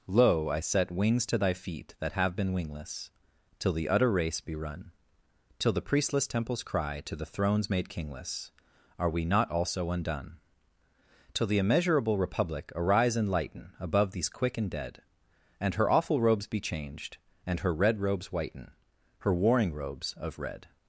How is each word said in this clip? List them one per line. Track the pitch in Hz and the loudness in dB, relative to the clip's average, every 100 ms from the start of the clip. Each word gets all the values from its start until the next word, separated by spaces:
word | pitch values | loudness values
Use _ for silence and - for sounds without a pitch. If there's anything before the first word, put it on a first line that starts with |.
| - | 2
Lo, | 101 123 82 78 | 4 6 4 0
I | 78 | -2
set | - 98 90 | 0 0 0
wings | 90 107 120 - | 2 2 2 0
to | 110 | 0
thy | 95 | 0
feet | 90 - 78 - - | 0 -4 -8 -10 -8
that | 78 | -6
have | 95 92 | 0 -2
been | 95 95 | 0 -2
wingless, | 92 80 73 78 - - _ _ _ _ _ | -2 -4 -8 -12 -14 -16 _ _ _ _ _
Till | 98 | -2
the | 80 80 | 0 0
utter | 98 123 | 2 4
race | 95 82 - | 2 0 -4
be | - 78 | -8 -6
run; | 78 76 - _ _ _ _ _ _ _ | -6 -10 -14 _ _ _ _ _ _ _
Till | 120 | 0
the | 90 | 0
priestless | - 143 - 139 - | 0 0 2 -2 -2
temples | 123 113 120 | -2 -2 -4
cry | - 90 73 73 | -2 -2 -2 -6
to | - 78 | -8 -8
the | - | -6
thrones | - 101 107 101 | -2 2 2 0
made | 95 90 | -2 -2
kingless, | - 76 65 - - - _ _ _ _ - | -6 -6 -8 -10 -10 -12 _ _ _ _ -2
Are | 87 | 0
we | 82 82 | 2 2
not | 101 - | 2 2
also | 85 87 92 87 | 0 0 -2 -2
undone? | 87 82 73 76 80 _ _ _ _ _ _ _ _ _ | -2 -2 -4 -6 -16 _ _ _ _ _ _ _ _ _
Till | - 104 | -4 2
the | 104 | 2
immeasurable | 98 147 175 156 113 101 | 4 2 4 2 2 0
Republic | 92 - 90 73 - 85 | 0 0 -2 -4 -6 -2
arise | 87 104 123 113 | 4 4 4 2
and | 104 | 2
lighten | 90 76 110 - - | 0 -2 -10 -20 -10
Above | 90 101 101 | 0 2 2
these | 98 - | -2 -8
quick | - 127 - | -2 -2 -2
and | 104 | -4
dead, | 76 64 - _ _ _ _ _ _ | -4 -8 -12 _ _ _ _ _ _
And | 98 | -4
her | 104 110 | 2 4
awful | 131 - 147 | 4 4 2
robes | 113 110 104 | 4 2 0
be | 107 | -6
changed, | - 80 73 71 - - _ _ - | -4 -6 -6 -10 -14 -16 _ _ -4
and | 87 | 0
her | 95 | 0
red | 80 104 110 | 4 2 4
robes | 98 98 - | 0 -2 -2
whiten, | 87 80 67 - _ _ _ _ _ | -4 -4 -8 -16 _ _ _ _ _
Her | - | 0
warring | 87 104 123 95 | 4 4 4 2
robes | 73 69 67 - | 0 -6 -6 -10
of | - 80 - | -6 -8 -6
red. | 69 - - _ | -8 -8 -16 _